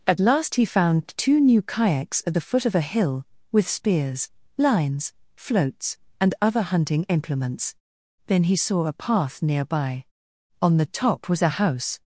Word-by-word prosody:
At 185 0 +3
last 265 +11 +3
he 240 -2 +4
found 165 -7 +1
two 290 +2 +3
new 245 -6 +6
kayaks 190 -9 -1
at 170 - -2
the 175 - 0
foot 255 +8 -1
of 230 -5 0
a 180 - +4
hill, 145 -6 -2 0.3
with 210 -5 +2
spears, 140 -10 0 0.3
lines, 160 - +1 0.2
floats, 185 - -2 0.2
and 190 0 +3
other 220 +2 +2
hunting 165 -3 0
implements. 145 -8 -2 0.5
Then 180 -3 +3
he 190 +2 +2
saw 170 -1 +2
a 155 - -3
path 175 - -2
nearby. 140 -3 -2 0.6
On 170 -2 +4
the 155 -1 +2
top 240 - -2
was 175 -1 0
a 170 - +5
house. 150 -6 -1
175 Hz, 165 wpm, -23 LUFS, 150-215 Hz, 0.6 s, new